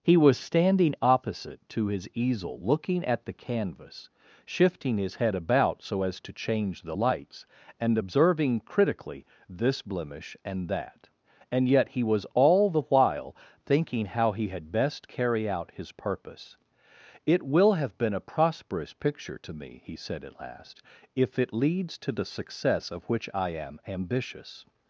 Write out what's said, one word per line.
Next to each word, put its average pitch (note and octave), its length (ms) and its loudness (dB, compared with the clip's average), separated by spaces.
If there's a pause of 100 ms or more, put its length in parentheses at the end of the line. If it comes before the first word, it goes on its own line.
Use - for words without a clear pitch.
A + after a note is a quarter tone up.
He F3 140 6
was D3 200 8
standing F3 640 2
opposite - 680 0
to G#2+ 180 0
his G2+ 280 -4
easel, A#2 440 -2
looking D#3+ 460 0
at A#2+ 200 -2
the G#2+ 80 -8
canvas, F#2 760 -8 (360)
shifting C#3+ 520 0
his G2 180 -2
head A2 200 0
about G2+ 480 2
so G2 180 -2
as F#2+ 200 -2
to - 120 -14
change G#2+ 480 -4
the D#2+ 160 -6
lights, F#2+ 480 -4 (340)
and A#2 200 2
observing C#3 640 2
critically - 680 -2 (240)
this A2+ 320 -2
blemish D#2 640 -8
and F#2+ 220 -4
that; E2 420 -6 (400)
and B2+ 180 0
yet C3+ 220 4
he B2 140 -2
was A2 220 0 (100)
all F3+ 340 6
the D#3+ 140 0
while D2+ 520 2 (300)
thinking C#3 400 0
how A2+ 280 0
he G#2 160 -4
had E2 220 -10
best B2 380 -2
carry A#2 400 -2
out F2 240 -6
his - 200 -12
purpose. - 680 -8 (680)
"It E3+ 180 2
will E3+ 320 4
have D3 220 -2
been A2 160 0
a F#2+ 80 -2
prosperous D#3 720 -2
picture - 460 -4
to - 160 -14
me," C#2 320 -14
he E2 100 -10
said D2 300 -8
at B1+ 120 -18
last, - 440 -16 (320)
"if B2+ 240 0
it B2 160 0
leads D#3+ 460 -2
to - 120 -4
the G2+ 140 -4
success - 680 -4
of F2 160 -10
which A#2 240 -2
I F#2 200 -2
am D2+ 340 -10
ambitious." F#2+ 800 -6 (240)